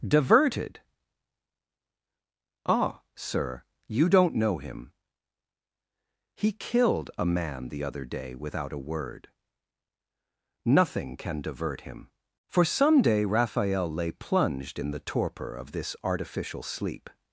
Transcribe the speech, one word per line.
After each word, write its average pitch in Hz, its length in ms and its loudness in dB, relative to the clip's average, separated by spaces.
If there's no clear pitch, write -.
"Diverted! 151 720 4
Ah, 214 360 0
sir, 65 480 -4
you 131 220 2
don't 185 260 6
know 107 240 0
him! 62 340 -10
He 208 160 0
killed 139 680 0
a 90 60 2
man 78 440 0
the 71 140 -4
other 69 220 -4
day 65 280 -8
without 73 380 -6
a 78 60 -6
word! 69 520 -8
Nothing 117 520 2
can 78 240 -4
divert 71 400 -6
him!" 58 300 -14
For 175 160 2
some 294 380 4
day 107 240 4
Raphael 101 680 0
lay 85 200 -2
plunged 78 680 -2
in 73 120 -2
the 73 80 -6
torpor 87 560 -4
of 65 180 -10
this 85 300 -6
artificial 85 600 -4
sleep. - 460 -8